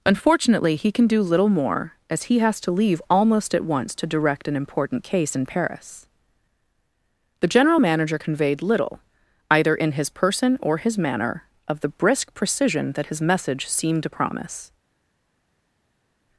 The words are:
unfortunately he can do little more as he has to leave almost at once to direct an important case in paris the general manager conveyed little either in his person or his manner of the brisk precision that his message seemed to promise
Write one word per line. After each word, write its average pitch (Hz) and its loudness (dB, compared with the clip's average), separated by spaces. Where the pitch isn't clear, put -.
unfortunately 202 2
he 202 -2
can 240 2
do 220 2
little 185 2
more 151 0
as 160 -4
he 240 0
has 220 0
to 185 -4
leave 180 0
almost 214 2
at 160 -2
once 147 -4
to - -6
direct 151 -2
an 147 -4
important 139 -4
case 170 -2
in 131 -2
paris - -6
the 175 2
general 302 4
manager 160 2
conveyed 147 -2
little 190 -2
either 156 4
in 156 -2
his 143 -4
person 254 0
or 156 0
his 220 -2
manner 123 -2
of 151 -4
the 147 -4
brisk - 0
precision 156 -2
that 147 -4
his 156 -6
message 160 0
seemed 160 -2
to 143 -6
promise - -8